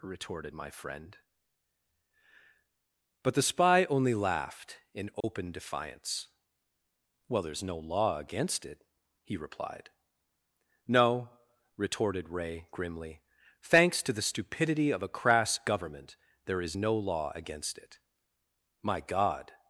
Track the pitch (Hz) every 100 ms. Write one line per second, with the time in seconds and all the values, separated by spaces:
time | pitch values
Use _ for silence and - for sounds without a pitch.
0 | 95 90 - 85 76 76 71 - 69 71
1 | 82 - _ _ _ _ _ _ _ _
2 | _ _ _ - - _ _ _ _ _
3 | _ _ 131 139 - - 180 180 185 139
4 | 127 110 98 82 69 - - - _ 104
5 | 101 - 110 - 90 90 - 73 73 -
6 | - - - _ _ _ _ _ _ _
7 | _ _ _ 113 82 73 95 82 80 92
8 | 110 78 71 90 180 - - 76 _ _
9 | _ _ - 92 76 - - - - _
10 | _ _ _ _ _ _ _ _ - 123
11 | 120 123 120 - _ _ _ - 101 -
12 | 107 92 80 87 85 82 82 - 87 82
13 | 80 80 _ _ - _ - 170 175 -
14 | - 107 - - 101 - 160 156 147 98
15 | 98 - 123 117 110 - - 104 82 71
16 | 69 - _ _ - 92 87 90 110 110
17 | 98 82 73 - 80 76 - - - -
18 | _ _ _ _ _ _ _ _ 107 90
19 | 73 92 101 69 - -